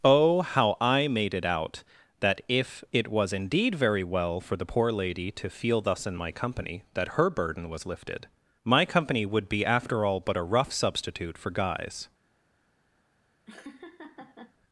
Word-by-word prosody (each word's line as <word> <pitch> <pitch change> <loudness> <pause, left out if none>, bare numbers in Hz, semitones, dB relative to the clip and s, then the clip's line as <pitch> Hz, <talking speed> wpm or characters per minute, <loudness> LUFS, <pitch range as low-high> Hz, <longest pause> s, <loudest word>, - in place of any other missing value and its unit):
Oh, 155 +6 +8
how 135 - +3
I 135 +4 +5
made 105 -7 0
it 90 -1 -3
out 85 -2 -2 0.4
that 100 -1 +3
if 130 +1 0
it 115 -3 +2
was 105 -3 0
indeed 165 - +1
very 105 - +2
well 90 -1 -2
for - - -5
the - - -6
poor 115 0 +1
lady 95 -2 -3
to - - -8
feel 115 -2 0
thus 105 - -1
in 100 -4 -5
my 85 -1 -6
company 100 -6 -6
that 90 - -3
her 165 +5 +4
burden 85 - -4
was 80 -1 -10
lifted, - - -9 0.4
my 130 +9 +7
company 145 - +1
would 100 -1 -1
be 105 -1 +1
after 120 -2 +1
all 95 -2 +1
but 90 - -2
a 90 - -1
rough 120 +10 +1
substitute 85 -2 -2
for - - -6
Guy's! - - -4
105 Hz, 165 wpm, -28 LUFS, 90-125 Hz, 0.4 s, Oh